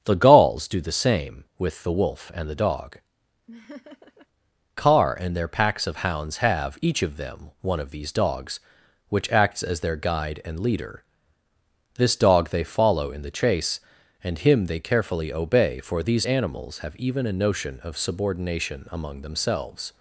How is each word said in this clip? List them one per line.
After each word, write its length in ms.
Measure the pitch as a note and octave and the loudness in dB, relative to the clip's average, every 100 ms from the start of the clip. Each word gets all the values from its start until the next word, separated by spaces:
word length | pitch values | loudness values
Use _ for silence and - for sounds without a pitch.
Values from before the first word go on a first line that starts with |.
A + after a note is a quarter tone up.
The 100 | - | 0
Gauls 520 | F#2 B2+ C#3+ D2 A1 - | 6 10 10 10 0 -4
do 140 | F#2+ | -4
the 100 | D#2 | -4
same 520 | - C3 G2 C2+ A#1 - _ | -2 0 0 -2 -14 -20 _
with 240 | F2+ - | -6 -4
the 80 | F2+ | -4
wolf 400 | F2 F2 - - | 0 0 -2 -12
and 160 | - D2+ | -8 -8
the 60 | |
dog; 420 | D2+ G#2 C#2 - - _ _ _ _ - A#3 A3+ D4 D4+ D4 - _ _ _ _ _ _ - | -2 -2 -2 -8 -20 _ _ _ _ -20 -20 -18 -18 -18 -20 -20 _ _ _ _ _ _ 0
car 380 | D3 D3+ D#2 | 4 6 4
and 200 | A1+ F2+ | 0 -4
their 140 | F2 E2 | -2 -4
packs 360 | - G#2+ - | 0 0 0
of 120 | - D#2 | -6 -4
hounds 400 | F#2 D#2 D#2 - | -4 -4 -6 0
have, 420 | A#2 E2 C#2+ - | 0 2 -2 -2
each 220 | E3+ - | -2 0
of 140 | F2 C#2+ | -2 -4
them, 340 | C2+ - D#2 _ | -10 -12 -18 _
one 200 | F#2+ E2+ | -4 -2
of 100 | C#2 | -4
these 220 | D2+ D2+ | -8 -4
dogs, 480 | - F#2 C2 C2+ - _ _ _ _ _ | 0 0 0 -8 -14 _ _ _ _ _
which 240 | G2+ - | -4 2
acts 320 | A2 G2+ - | 2 2 0
as 160 | - E2+ | -6 -4
their 160 | F2 D#2+ | -4 -2
guide 440 | F2 D#2+ D2+ D#2 | -2 -2 -4 -8
and 160 | E2+ D#2+ | -8 -4
leader. 420 | A#2 F#2+ A1+ - _ _ _ _ _ _ _ _ _ | -2 -2 -6 -14 _ _ _ _ _ _ _ _ _
This 200 | - A#2+ | 0 0
dog 360 | - G#2 F2+ E2+ | 6 8 8 4
they 120 | F2 | -4
follow 480 | E2 - A2 E2 C#2+ | -2 2 2 2 -2
in 120 | C#2+ | -6
the 100 | C#2+ | -10
chase, 480 | - B2 E2+ - - _ _ _ _ | -2 0 0 -2 -8 _ _ _ _
and 160 | F#2 E2 | -6 0
him 280 | D3 C3+ F2 | 4 4 2
they 120 | E2 | -6
carefully 540 | - A#2 - F2 D#2 | 0 0 0 -4 -4
obey; 480 | C#2+ E2 A#2+ F2 B1+ | -4 2 2 2 -2
for 240 | - E2+ | -6 -4
these 200 | E2 A#2 | 0 0
animals 580 | A2+ C3 G2 B1 - - | 0 -2 -2 -6 -12 -10
have 180 | D#2 - | -10 -6
even 320 | B2+ C3 A#2+ | -6 -4 -4
a 40 | |
notion 460 | F#2 G#2 F#2 D2 C2 | 0 0 0 -6 -10
of 120 | E2 - | -10 -6
subordination 920 | - F2+ G2+ F2+ F2 E2+ - - - | -6 -2 -2 -2 -4 -4 -6 -10 -10
among 320 | E2 D2+ C#2 | -8 -8 -10
themselves. 680 | D2 D#2+ - F#2 A1+ - - _ | -10 -6 -2 -4 -6 -12 -16 _